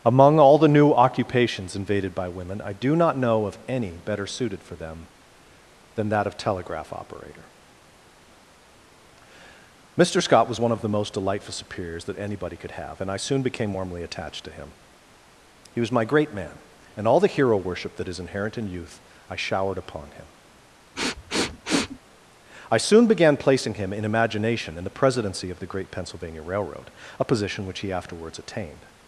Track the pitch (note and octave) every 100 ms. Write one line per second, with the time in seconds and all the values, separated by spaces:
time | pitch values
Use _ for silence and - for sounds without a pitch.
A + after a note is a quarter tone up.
0 | A#2 C3 C#3 D#3 C#3 D3+ D#3 D3 D3 A#2+
1 | B2+ - A#2+ B2 A#2 - F#2 G2 F#2+ G2+
2 | F#2+ E2+ F2+ F2+ F2+ G#2 G2+ G2 C3 D#3+
3 | E3 C3+ B2 A2+ G2+ - - C3 G2+ E2+
4 | G#2 G2+ G2 - A#2+ F#2+ - E2 D#2+ E2
5 | D#2+ - - - - - - - - -
6 | G#2+ G#2 G2+ - A#2 F#2+ F2+ D#2+ D#2 -
7 | - - - - - - - _ - -
8 | - _ - - _ _ _ - - _
9 | - - - - - - - _ - -
10 | F3 F3+ - B2 A#2 A2 A#2 A2 G#2+ G#2
11 | G#2 G#2+ F#2+ G2+ - - - - F2 E2
12 | - F2+ G2+ G2+ F2 E2+ F2+ - D2 D#2
13 | F#2+ G2 - C3+ B2+ - G#2+ F#2+ F#2 F2
14 | E2 - D2+ - - D2+ D2 - - -
15 | _ - _ _ _ _ - - A#2 B2
16 | A2 D3 D3+ G#2 D#2 - - - - -
17 | G#2+ D3+ F#3 - C3 G#2 F2+ F2 - -
18 | F2+ F2 F2 G2+ G#2+ A#2+ G#2 F2+ D#2+ -
19 | - - - F2+ - G2 G2 F#2 - D#2+
20 | D2 - D#2 - - - _ _ _ -
21 | - - - - - - - - - -
22 | - - - - - - - A2+ - G#3+
23 | A#3 F#3+ D#3+ C#3 - C3+ A#2+ G#2 F#2+ G2+
24 | G#2+ A2+ A2+ G#2+ A2 A#2 - D#2+ F#2+ -
25 | C3+ A#2+ G#2 F2+ F#2 F2+ F#2 G2 F#2+ -
26 | F2+ E2 E2+ D#2+ D#2 G2 F2 C#2 - -
27 | - - - A#2+ G2+ - F#2+ F2+ G2+ F2+
28 | - E2+ E2 - - A#2 E2+ D2 - -